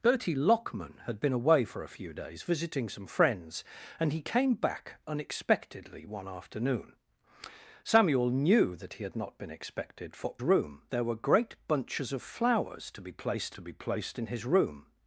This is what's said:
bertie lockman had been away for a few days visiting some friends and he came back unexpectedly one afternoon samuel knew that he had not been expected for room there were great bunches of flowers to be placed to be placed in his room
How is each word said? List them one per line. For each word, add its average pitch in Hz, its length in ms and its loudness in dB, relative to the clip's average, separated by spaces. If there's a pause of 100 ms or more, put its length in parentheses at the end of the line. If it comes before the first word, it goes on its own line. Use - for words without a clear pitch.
bertie 233 320 4
lockman 135 720 2
had 107 140 -4
been 139 140 2
away 131 300 6
for 95 200 -6
a 78 40 -8
few 85 240 -10
days 78 300 -10
visiting 147 480 -2
some 101 160 -10
friends 95 580 2 (360)
and 160 120 2
he 156 100 -2
came 262 340 2
back - 500 -4
unexpectedly 147 1000 -4
one 98 220 -8
afternoon 107 680 -4 (880)
samuel 147 460 6
knew 135 480 4
that - 160 -10
he - 100 -8
had 98 120 -6
not 110 220 -4
been 90 140 -8
expected - 640 -10
for - 260 -6
room 131 500 0
there 120 140 0
were 113 100 0
great 175 420 2 (100)
bunches 135 460 -2
of 131 80 -4
flowers - 680 -2
to - 100 -14
be 92 120 -10
placed - 440 -6
to - 100 -14
be 85 120 -10
placed - 460 -4
in 113 80 -4
his 107 180 -6
room 120 420 2 (200)